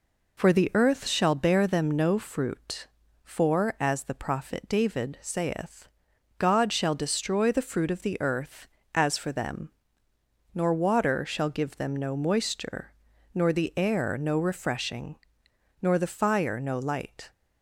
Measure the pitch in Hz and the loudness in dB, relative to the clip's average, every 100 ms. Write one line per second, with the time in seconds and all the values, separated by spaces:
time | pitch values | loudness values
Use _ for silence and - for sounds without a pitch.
0 | _ _ _ - 190 180 180 208 247 269 | _ _ _ 2 6 6 4 4 4 2
1 | - - 170 147 170 185 196 180 156 151 | -2 2 2 4 4 4 4 2 2 2
2 | 160 208 - - 127 - - - - _ | 2 2 -2 -4 -4 -4 -12 -14 -14 _
3 | _ _ - - 160 160 220 - 143 139 | _ _ -12 0 2 4 0 0 -2 -2
4 | - 135 - 139 - - - 208 226 139 | -4 -8 -4 -4 -4 -10 -2 0 0 -2
5 | 123 - - - 170 - - - - _ | -6 -8 -8 -4 -4 -4 -10 -16 -20 _
6 | _ _ _ _ 180 208 233 - 170 147 | _ _ _ _ 2 4 2 0 0 0
7 | 147 - - 196 226 240 254 190 160 180 | -2 -4 -2 2 2 0 -2 -2 0 -2
8 | 208 - 139 127 151 - - _ _ - | -4 -2 -2 -2 -6 -16 -20 _ _ 2
9 | 147 - 151 139 71 - 156 _ _ _ | 2 0 -4 -4 -4 -8 -14 _ _ _
10 | _ _ _ _ _ 175 170 165 180 233 | _ _ _ _ _ -2 0 2 2 2
11 | 147 135 147 - 151 151 143 - 139 139 | 2 0 -4 -2 -2 -2 -4 -4 -4 -4
12 | 139 139 151 214 - - - - - _ | -4 -2 0 0 -2 -8 -8 -10 -14 _
13 | _ _ _ 185 170 165 160 - 196 214 | _ _ _ 0 2 2 -2 0 0 0
14 | 113 110 151 156 175 180 - 123 - 120 | -2 -2 -2 0 -2 -2 -4 -4 -6 -8
15 | 139 156 _ _ _ _ _ _ 180 180 | -12 -16 _ _ _ _ _ _ 0 2
16 | 170 - 214 214 143 110 131 127 139 143 | 0 0 2 2 0 -2 -4 -4 -4 -6
17 | - - - _ _ _ | -8 -16 -20 _ _ _